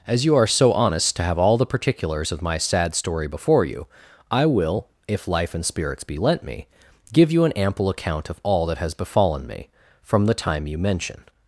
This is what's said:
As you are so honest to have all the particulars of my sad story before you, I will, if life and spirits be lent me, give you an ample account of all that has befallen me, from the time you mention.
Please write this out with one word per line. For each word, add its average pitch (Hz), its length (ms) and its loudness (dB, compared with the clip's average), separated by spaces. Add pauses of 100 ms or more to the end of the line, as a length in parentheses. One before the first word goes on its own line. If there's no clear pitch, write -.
As 123 180 0
you 156 100 4
are 117 120 6
so 120 260 4
honest 87 420 0
to 87 80 -2
have 87 140 0
all 101 200 4
the 127 80 2
particulars 80 680 -4
of 80 100 -6
my 82 160 -2
sad 85 380 0
story 80 320 -4
before 95 380 2
you, 62 220 -10 (420)
I 131 160 2
will, 104 420 0 (200)
if 104 200 -4
life 85 260 -2
and 85 120 -4
spirits 71 380 -6
be 73 140 -10
lent 120 280 0
me, - 240 -12 (460)
give 156 200 6
you 165 120 4
an 151 80 0
ample 98 360 0
account 80 420 -4
of - 120 -8
all 90 240 2
that 82 120 -4
has 82 160 -4
befallen 87 520 0
me, - 220 -12 (340)
from 104 240 2
the 113 80 2
time 76 320 -2
you 78 120 -6
mention. 92 460 -4 (220)